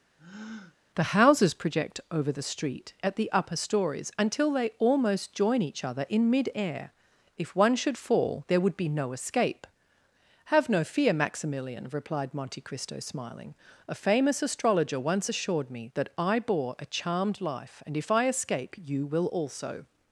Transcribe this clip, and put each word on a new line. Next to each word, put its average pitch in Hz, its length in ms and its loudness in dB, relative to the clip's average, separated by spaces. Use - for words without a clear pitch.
"The 165 220 2
houses 233 380 8
project - 440 -2
over 147 200 0
the 139 120 -6
street - 580 -6
at 190 140 0
the 220 160 -2
upper 190 240 0
stories 165 640 -2
until 254 320 2
they 247 260 -2
almost 226 560 2
join 220 300 2
each - 200 -4
other 135 240 -4
in 226 220 4
mid 247 240 2
air. 147 400 -6
If - 200 -6
one 220 200 6
should 247 220 -2
fall - 500 0
there 180 140 4
would 185 160 0
be 170 120 -2
no 147 220 -2
escape!" - 540 -2
"Have 302 240 4
no 180 140 4
fear, 269 280 4
Maximilian!" 135 800 -2
replied 143 440 -4
Monte 135 260 -6
Cristo, - 380 -10
smiling. - 560 -10
"A - 80 -4
famous 254 480 2
astrologer 185 580 0
once 175 300 -2
assured 160 420 -2
me 117 240 -12
that 139 240 -2
I 190 220 2
bore 151 400 -2
a 139 80 -12
charmed 185 520 -2
life, 127 460 -8
and 147 100 -6
if 151 140 -4
I 226 180 4
escape 185 480 -4
you 143 300 -4
will 160 220 0
also!" 143 580 -4